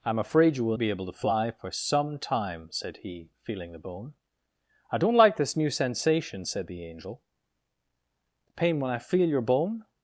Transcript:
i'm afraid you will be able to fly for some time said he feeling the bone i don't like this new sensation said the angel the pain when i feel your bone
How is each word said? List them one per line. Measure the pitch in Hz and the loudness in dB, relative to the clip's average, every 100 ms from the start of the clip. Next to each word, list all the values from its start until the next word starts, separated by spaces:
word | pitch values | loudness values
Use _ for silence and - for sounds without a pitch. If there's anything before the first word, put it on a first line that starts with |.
i'm | 117 113 | 0 0
afraid | 104 156 165 131 | 4 6 6 4
you | |
will | 113 110 | 0 0
be | 113 | 0
able | 95 92 | 0 -6
to | |
fly | - 110 110 113 | -4 0 0 -2
for | - - | -4 -10
some | - - 147 147 147 | -8 0 0 0 -6
time | - 123 98 82 82 | -4 -2 -2 -6 -8
said | - 95 - | -8 -8 -8
he | 101 87 82 _ | -10 -10 -14 _
feeling | - 101 87 | -8 -6 -8
the | 82 | -10
bone | 90 90 127 - _ _ _ _ _ _ _ | -10 -10 -12 -16 _ _ _ _ _ _ _
i | 117 | 0
don't | 196 240 | 4 8
like | 220 - | 6 6
this | 143 160 | -2 0
new | 151 | 0
sensation | - 131 120 156 160 - 98 | 0 -2 0 2 0 -2 -10
said | 87 101 90 | -6 -6 -6
the | 87 | -10
angel | 82 82 87 123 _ _ _ _ _ _ _ _ _ _ _ _ _ | -10 -12 -14 -14 _ _ _ _ _ _ _ _ _ _ _ _ _
the | |
pain | - 170 156 | -2 0 0
when | 131 | -2
i | 120 | -4
feel | - 185 175 | 0 2 4
your | 139 | 2
bone | 113 127 175 226 - _ | 2 2 2 -4 -12 _